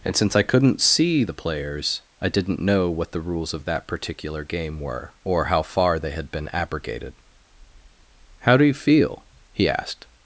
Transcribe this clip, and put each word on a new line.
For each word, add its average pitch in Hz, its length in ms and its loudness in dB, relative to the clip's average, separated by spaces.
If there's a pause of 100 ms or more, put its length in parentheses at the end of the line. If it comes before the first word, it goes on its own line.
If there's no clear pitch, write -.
And - 120 -2
since 104 200 2
I 104 60 6
couldn't 127 400 4
see 160 420 2
the 85 100 -2
players 73 680 -6 (200)
I 92 80 -2
didn't 95 300 -2
know 95 300 2
what 82 220 -4
the 85 100 -6
rules 82 320 -4
of 76 120 -10
that 80 220 -4
particular 78 560 -8
game 78 360 -6
were 65 340 -8 (100)
or 87 220 0
how 82 180 2
far 90 340 2
they 78 140 -4
had 76 200 -8
been 78 180 -6
abrogated. 65 640 -6 (1300)
"How 123 180 6
do 143 60 6
you 147 100 6
feel?" 143 520 2 (260)
he 95 160 0
asked. - 380 -4 (200)